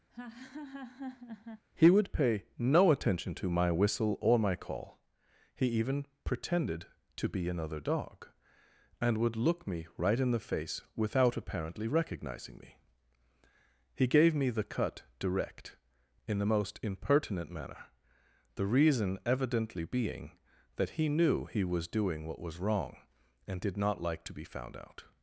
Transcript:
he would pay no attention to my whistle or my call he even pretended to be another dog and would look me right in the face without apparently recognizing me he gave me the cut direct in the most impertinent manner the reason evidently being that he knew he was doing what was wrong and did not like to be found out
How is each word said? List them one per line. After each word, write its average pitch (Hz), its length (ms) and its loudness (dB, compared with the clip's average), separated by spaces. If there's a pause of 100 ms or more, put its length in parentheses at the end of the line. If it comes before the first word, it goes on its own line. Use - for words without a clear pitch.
(1800)
he 165 140 10
would 202 220 4
pay 113 320 2 (120)
no 151 340 6
attention 98 440 0
to - 140 -4
my 87 200 4
whistle 104 520 2
or 117 180 4
my 101 160 2
call - 460 -10 (520)
he 127 140 0
even 123 380 0 (180)
pretended 127 640 -2 (320)
to - 100 -2
be 87 220 0
another 80 320 -4
dog - 480 -4 (720)
and 120 160 2
would 113 180 0
look 135 320 0
me 82 200 -4 (100)
right 98 220 2
in 127 120 2
the 117 80 0
face 78 420 -4 (140)
without 120 400 2
apparently 98 540 -6
recognizing 78 720 -4
me - 180 -20 (1160)
he 131 140 2
gave 156 260 6
me 139 180 2
the 110 120 -2
cut - 400 -4 (160)
direct - 560 -4 (540)
in 101 100 0
the 104 140 2
most 104 280 -2
impertinent 98 680 0
manner - 360 -10 (680)
the 98 120 -2
reason 120 580 2
evidently 120 580 -2
being 78 560 -4 (380)
that 95 140 0
he 156 200 0
knew 147 360 2
he 101 180 -2
was 87 240 -2
doing 82 400 -2
what 78 100 -6
was 85 220 -8
wrong 95 480 -2 (400)
and 92 120 -4
did 95 160 -2
not 101 240 0
like 82 260 -4
to - 80 -10
be 78 100 -10
found 60 340 -12
out - 280 -16 (180)